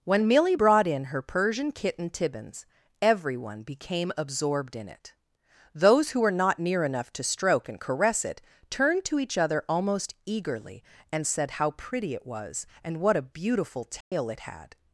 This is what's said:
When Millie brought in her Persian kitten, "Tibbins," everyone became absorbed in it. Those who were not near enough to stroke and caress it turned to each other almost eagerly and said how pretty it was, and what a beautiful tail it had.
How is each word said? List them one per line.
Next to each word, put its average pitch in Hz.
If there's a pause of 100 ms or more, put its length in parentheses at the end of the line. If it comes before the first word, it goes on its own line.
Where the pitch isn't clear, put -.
When 202
Millie 320
brought 214
in 135
her 135
Persian 220
kitten, 175
"Tibbins," 139 (340)
everyone 127
became 170
absorbed 143
in 104
it. - (600)
Those 214
who 254
were 208
not 185
near 175
enough 131
to -
stroke 170
and 110
caress 196
it - (260)
turned 330
to 294
each 269
other 160
almost 196 (120)
eagerly 123 (260)
and 156
said 143
how 151
pretty 214
it -
was, 107 (180)
and 165
what 196
a 135
beautiful 175
tail -
it 110
had. - (180)